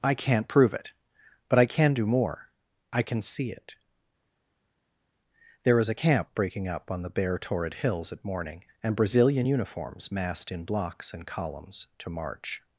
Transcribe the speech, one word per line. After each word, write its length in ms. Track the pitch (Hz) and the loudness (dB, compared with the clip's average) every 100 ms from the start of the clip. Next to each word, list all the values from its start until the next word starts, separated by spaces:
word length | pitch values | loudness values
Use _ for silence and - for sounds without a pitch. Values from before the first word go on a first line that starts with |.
"I 120 | 139 | 0
can't 320 | 135 - 113 110 | 0 2 0 4
prove 260 | 139 123 | 6 6
it; 200 | - - _ _ _ - _ _ | 4 -10 _ _ _ -20 _ _
but 120 | 123 | 6
I 80 | 123 | 6
can 260 | - 151 | 4 4
do 120 | 131 | 4
more 420 | 107 127 98 - - _ _ _ _ | 2 2 0 -4 -14 _ _ _ _
I 100 | 123 | -4
can 180 | 117 117 | -2 -2
see 320 | - - 123 | 0 -2 -4
it. 220 | - - - _ _ _ _ _ _ _ _ _ _ _ _ _ _ _ _ _ _ | -8 -16 -20 _ _ _ _ _ _ _ _ _ _ _ _ _ _ _ _ _ _
There 140 | 127 117 | 4 4
is 120 | 110 | 2
a 100 | 110 | 0
camp 300 | 165 127 82 | 2 2 0
breaking 360 | - 95 101 92 | -2 -2 -2 -6
up 200 | 82 - | -6 -6
on 140 | 90 | -8
the 80 | 87 | -4
bare, 260 | 104 92 90 | -2 -2 -2
torrid 380 | - 92 82 | -4 -4 -4
hills 380 | - 131 90 82 | -2 -4 -2 -4
at 120 | - | -6
morning, 420 | 101 92 78 82 _ _ | -8 -8 -8 -12 _ _
and 120 | 113 | -4
Brazilian 520 | 107 104 120 127 139 | 0 4 6 4 4
uniforms 680 | 127 139 98 - 64 - - | 0 -2 -4 -8 -10 -4 -4
massed 400 | 101 90 87 - | -2 -4 -4 -6
in 140 | 90 | -8
blocks 500 | 85 104 87 - - | -4 -4 -4 -4 -6
and 100 | 85 | -6
columns 640 | 87 - 82 71 82 - - _ | -10 -8 -8 -8 -12 -12 -12 _
to 120 | - | -10
march. 540 | 82 76 55 - - _ | -8 -8 -10 -12 -14 _